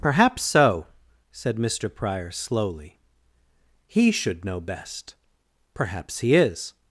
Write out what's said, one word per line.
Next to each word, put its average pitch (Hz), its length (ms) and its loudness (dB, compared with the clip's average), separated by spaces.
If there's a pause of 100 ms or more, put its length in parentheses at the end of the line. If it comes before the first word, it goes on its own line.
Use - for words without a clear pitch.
"Perhaps 165 400 2
so," 107 460 4 (440)
said 113 280 -4
Mister 117 280 -2
Pryor 95 440 -6
slowly. 90 680 -4 (880)
"He 233 240 4
should 87 340 -2
know 92 160 -4
best. - 540 -12 (640)
Perhaps 92 460 -6
he 120 140 4
is." 135 380 2 (160)